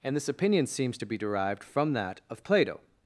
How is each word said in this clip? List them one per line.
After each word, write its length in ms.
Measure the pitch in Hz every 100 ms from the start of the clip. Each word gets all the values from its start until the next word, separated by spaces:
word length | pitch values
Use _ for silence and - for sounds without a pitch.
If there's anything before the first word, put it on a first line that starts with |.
And 120 | 135
this 140 | 143 139
opinion 380 | 127 196 196 127
seems 300 | - 127
to 100 | 117
be 120 | 104 110
derived 460 | 107 101 98 101
from 300 | - 143 151
that 280 | 127 92 92 _
of 160 | 117
Plato. 380 | - 202 143 - _ _